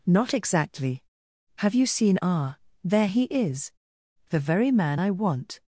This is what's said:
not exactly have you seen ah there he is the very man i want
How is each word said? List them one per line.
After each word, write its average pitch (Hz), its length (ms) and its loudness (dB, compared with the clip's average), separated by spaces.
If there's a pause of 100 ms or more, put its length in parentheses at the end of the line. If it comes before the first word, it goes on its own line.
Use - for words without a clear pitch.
not 190 280 2
exactly 147 680 -2 (540)
have 208 180 0
you 254 100 4
seen 208 360 2
ah 156 360 -2 (280)
there 208 220 2
he 208 200 0
is 190 460 -4 (580)
the 160 100 0
very 175 320 0
man 165 300 2
i 190 120 0
want 180 500 -4 (180)